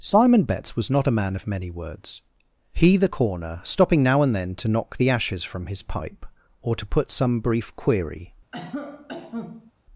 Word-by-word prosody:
Simon 225 0 +6
Betts - - -4
was 115 - -2
not 140 +1 +2
a 130 -5 +2
man 95 -2 -2
of 95 - -8
many 95 -4 -6
words. 85 -1 -10 0.5
He 175 +4 +6
the 195 -2 +3
corner, 90 - -4
stopping 175 - +4
now 130 +3 +4
and 135 -6 +2
then 90 -1 -4
to 90 - -3
knock 110 +1 -2
the 130 0 +3
ashes 105 -8 0
from 90 -1 -8
his 100 +1 -6
pipe, - - -10 0.4
or 115 - -2
to 105 - -7
put 150 +8 -1
some 125 -3 +1
brief 115 -1 -3
query. - - -3
115 Hz, 175 wpm, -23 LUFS, 95-140 Hz, 0.5 s, Simon